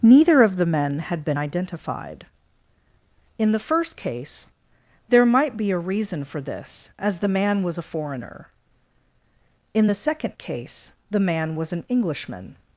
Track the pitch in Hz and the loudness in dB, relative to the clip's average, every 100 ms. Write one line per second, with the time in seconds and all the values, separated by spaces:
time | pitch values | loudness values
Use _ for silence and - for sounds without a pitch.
0 | 226 269 320 294 220 185 170 156 143 143 | 10 10 8 6 4 4 0 2 0 -2
1 | 156 165 151 143 147 175 185 165 - - | -4 -4 -2 -2 -2 -4 -6 -8 -8 -8
2 | 73 82 - _ _ _ _ _ _ _ | -10 -16 -20 _ _ _ _ _ _ _
3 | _ _ _ - 214 214 - 330 330 - | _ _ _ -2 0 0 0 -2 -2 -6
4 | 156 120 113 - - _ _ _ _ _ | -8 -8 -10 -14 -18 _ _ _ _ _
5 | _ 240 240 247 294 214 202 180 175 202 | _ 4 6 4 0 -2 -2 -2 -2 -4
6 | 208 160 139 151 139 95 - - - - | -4 -6 -6 -8 -6 -8 -10 -16 -16 -6
7 | 208 175 202 190 202 202 180 170 - 160 | -4 -2 -2 0 0 0 -2 -4 -6 -8
8 | 151 135 - - - _ _ _ _ _ | -6 -8 -10 -16 -20 _ _ _ _ _
9 | _ _ _ _ _ _ _ 220 214 202 | _ _ _ _ _ _ _ 2 2 2
10 | 302 311 214 - - 127 123 - - _ | -2 -2 -6 -8 -10 -8 -8 -14 -16 _
11 | _ 202 190 160 160 160 160 170 - 247 | _ 0 0 0 -2 -4 -4 -6 -2 0
12 | 196 143 - 98 95 - _ | 0 -4 -8 -12 -14 -20 _